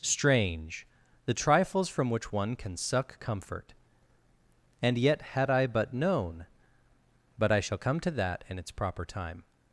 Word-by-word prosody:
Strange, 90 Hz, -, +2 dB, 0.4 s
the -, -, +1 dB
trifles 185 Hz, +5 st, +4 dB
from 145 Hz, -8 st, -1 dB
which 115 Hz, -2 st, -3 dB
one 105 Hz, +4 st, -2 dB
can 95 Hz, -7 st, -10 dB
suck 130 Hz, +8 st, -1 dB
comfort! 105 Hz, -6 st, -8 dB, 1.1 s
And 120 Hz, 0 st, +3 dB
yet, 140 Hz, +4 st, +4 dB
had 135 Hz, 0 st, -1 dB
I 130 Hz, 0 st, +5 dB
but 115 Hz, +1 st, -1 dB
known 120 Hz, -, -1 dB, 0.9 s
But 110 Hz, 0 st, +2 dB
I 105 Hz, -1 st, +5 dB
shall -, -, -3 dB
come 130 Hz, +5 st, -1 dB
to 180 Hz, +1 st, -1 dB
that 90 Hz, -, -3 dB
in 95 Hz, -1 st, -8 dB
its 85 Hz, -, -11 dB
proper -, -, -5 dB
time. -, -, -9 dB
120 Hz, 155 wpm, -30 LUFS, 100-140 Hz, 1.1 s, I